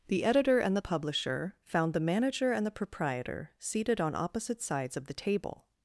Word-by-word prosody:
The 190 -1 +1
editor 260 +2 +6
and 195 - +2
the 200 - +2
publisher 160 -2 -2
found 165 -2 +1
the 170 - +1
manager 255 - +2
and 210 -3 +1
the 215 - -1
proprietor 155 - -4
seated 220 0 0
on 155 -2 +1
opposite 230 +6 -3
sides 135 - -3
of 130 - -6
the 140 - -9
table. 200 +6 -3
190 Hz, 185 wpm, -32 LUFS, 155-230 Hz, -, editor